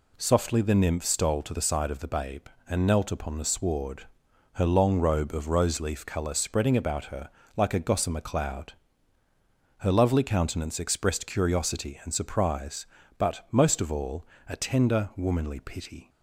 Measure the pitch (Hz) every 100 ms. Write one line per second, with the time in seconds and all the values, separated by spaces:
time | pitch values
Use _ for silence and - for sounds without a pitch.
0 | _ - - 123 - 117 104 101 92 85
1 | - - 82 76 - 76 - 78 73 73
2 | - 78 67 69 - - - 90 92 104
3 | 98 101 - 78 78 - 92 73 67 67
4 | - _ _ _ _ - 87 90 98 95
5 | 80 76 73 80 76 85 87 80 78 73
6 | - 82 76 73 - 107 117 123 82 73
7 | - 69 69 _ _ - 101 98 85 104
8 | - 78 - 82 73 - - - _ _
9 | _ _ _ _ _ _ _ _ 98 98
10 | 120 135 131 101 82 87 78 - 85 -
11 | 98 - - - 87 87 82 85 71 69
12 | - - 98 - 90 69 71 - - -
13 | _ _ 92 - - 113 156 - 80 73
14 | 65 80 - - - - - 131 123 113
15 | 101 - 92 87 76 71 - 95 - -
16 | - _